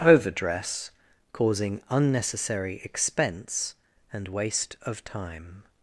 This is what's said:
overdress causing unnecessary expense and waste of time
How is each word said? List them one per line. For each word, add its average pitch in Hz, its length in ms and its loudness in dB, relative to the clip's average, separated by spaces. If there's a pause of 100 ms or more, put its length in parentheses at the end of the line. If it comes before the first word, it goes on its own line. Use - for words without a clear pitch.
overdress 95 840 4 (440)
causing 104 560 0
unnecessary 117 960 0
expense - 880 -4 (380)
and 98 160 -6
waste 104 540 -4
of 113 200 -8
time 87 600 -12 (180)